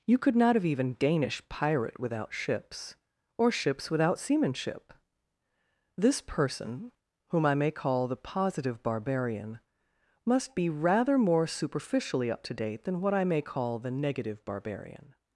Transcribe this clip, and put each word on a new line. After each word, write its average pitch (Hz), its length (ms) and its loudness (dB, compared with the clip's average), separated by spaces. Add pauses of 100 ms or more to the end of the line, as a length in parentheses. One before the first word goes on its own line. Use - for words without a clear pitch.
You 240 120 6
could 254 180 2
not 233 200 6
have 196 100 2
even 131 340 0
Danish 143 500 2
pirate 151 500 0
without 113 340 -6
ships, - 640 -6 (420)
or 233 140 4
ships - 380 -2
without 160 300 2
seamanship. - 720 -2 (1040)
This 233 240 4
person, 143 720 -4 (360)
whom 160 180 2
I 143 100 4
may 143 160 2
call 127 360 0
the 123 80 -2
Positive 147 680 -4
Barbarian, 113 760 -4 (680)
must 254 300 0
be 175 140 0
rather 190 480 2
more 170 300 4
superficially 147 800 -2
up 113 140 -4
to - 100 -10
date 110 300 -6
than - 180 -4
what 196 120 0
I 196 100 2
may 170 180 2
call 120 380 -2
the 123 120 -4
Negative 131 540 -4
Barbarian. - 720 -10 (200)